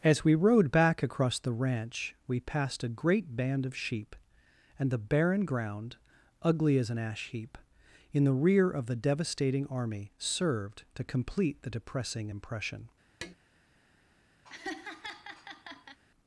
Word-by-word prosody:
As 155 -3 +6
we 155 - +7
rode 205 - +6
back 165 -1 +5
across 130 -3 +1
the 130 - -3
ranch 120 -1 -3
we 125 -1 -2
passed 135 0 -3
a 125 - -2
great 160 - 0
band 130 +1 -1
of 130 - -9
sheep, 110 -5 -5 0.6
and 135 - +1
the 130 - 0
barren 165 - +2
ground, 115 - -5 0.4
ugly 155 -4 +4
as 120 -3 -1
an 120 - -3
ash 110 -1 -5
heap, 115 -2 -10 0.6
in 145 - +3
the 140 -1 +5
rear 185 +7 +5
of 140 -5 -5
the 125 - -2
devastating 140 +1 0
army 110 -7 -6
served 110 - -2
to 130 - -6
complete 145 +4 -2
the 130 - -9
depressing 115 -1 -6
impression. 105 +2 -8
130 Hz, 135 wpm, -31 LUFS, 115-155 Hz, 0.6 s, we